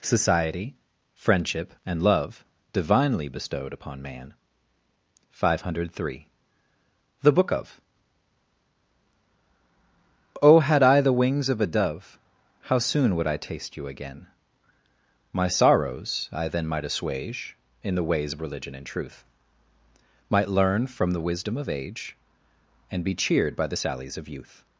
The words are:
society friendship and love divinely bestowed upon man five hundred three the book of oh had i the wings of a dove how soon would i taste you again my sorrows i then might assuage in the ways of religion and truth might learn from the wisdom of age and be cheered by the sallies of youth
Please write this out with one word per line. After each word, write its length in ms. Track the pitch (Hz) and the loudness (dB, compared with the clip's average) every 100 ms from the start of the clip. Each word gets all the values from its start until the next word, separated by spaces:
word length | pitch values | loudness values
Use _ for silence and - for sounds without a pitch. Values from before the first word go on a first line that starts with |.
society 760 | - 113 - 87 80 82 117 - _ _ _ | 2 2 4 2 0 -4 -8 -12 _ _ _
friendship 640 | _ - 92 85 82 78 _ | _ 2 4 2 -6 -8 _
and 160 | - 82 | -6 2
love 420 | 95 87 73 - _ _ _ | 4 2 0 -12 _ _ _
divinely 540 | 98 80 107 143 104 71 | -4 2 2 2 -2 -4
bestowed 460 | 82 - 69 67 | -8 -8 -8 -8
upon 280 | 69 - 67 | -10 -12 -12
man 320 | 67 64 65 - _ _ _ _ _ _ _ _ _ | -12 -12 -16 -20 _ _ _ _ _ _ _ _ _
five 320 | - 90 82 | -2 0 0
hundred 300 | 92 82 87 | -4 -4 -6
three 380 | - 80 65 - _ _ _ _ _ _ _ _ _ | -6 -8 -8 -20 _ _ _ _ _ _ _ _ _
the 100 | 143 | 2
book 200 | 143 185 | 4 0
of 280 | 69 - - _ _ _ _ _ _ _ _ _ _ _ _ _ _ _ _ _ _ _ _ _ _ _ _ _ - | -4 -6 -20 _ _ _ _ _ _ _ _ _ _ _ _ _ _ _ _ _ _ _ _ _ _ _ _ _ 4
oh 180 | 147 165 | 8 8
had 200 | 143 151 | 8 4
i 200 | 131 143 | 6 6
the 120 | 135 | 4
wings 360 | 123 127 143 135 | 2 2 0 -2
of 120 | 110 | 0
a 60 | 98 | 0
dove 500 | 107 90 82 - - _ _ _ _ | 0 -2 -4 -14 -20 _ _ _ _
how 160 | - 127 | -2 -2
soon 360 | - 151 123 85 | 0 0 0 2
would 100 | 78 | -2
i 100 | 76 | -4
taste 400 | - 78 - - | -6 -10 -10 -10
you 120 | 69 | -12
again 400 | 69 69 69 90 _ _ _ _ _ _ _ _ _ _ | -10 -14 -14 -20 _ _ _ _ _ _ _ _ _ _
my 140 | 92 90 | -2 -2
sorrows 840 | - 127 120 69 64 104 - - | 4 6 6 2 -6 -10 -10 -8
i 160 | 78 82 | -6 -2
then 180 | 85 80 | -2 -2
might 200 | 78 73 | -4 -4
assuage 720 | - 82 67 80 120 - - _ _ | -6 -6 -6 -8 -10 -14 -20 _ _
in 120 | 101 | -4
the 100 | 90 | -2
ways 280 | 82 80 76 | 0 0 -2
of 100 | 76 | -6
religion 360 | 78 71 - 67 | -8 -8 -10 -14
and 100 | 67 | -10
truth 400 | - 67 - _ _ _ _ _ _ _ _ _ _ _ | -8 -8 -14 _ _ _ _ _ _ _ _ _ _ _
might 180 | 101 101 | 2 2
learn 380 | 98 95 101 131 | 2 4 2 -2
from 240 | - 90 | 0 0
the 160 | 87 82 | 0 -2
wisdom 320 | 87 101 123 | -2 -4 -6
of 100 | 123 | -4
age 480 | 71 69 117 - - _ _ _ _ _ _ _ | -6 -6 -12 -14 -18 _ _ _ _ _ _ _
and 160 | 95 | -4
be 120 | 87 92 | -4 -4
cheered 400 | - 160 78 - | 0 2 0 -2
by 100 | 78 | -4
the 120 | 85 | -4
sallies 420 | 78 65 65 - | -6 -6 -10 -12
of 100 | 80 | -12
youth 380 | 71 62 - _ | -14 -14 -20 _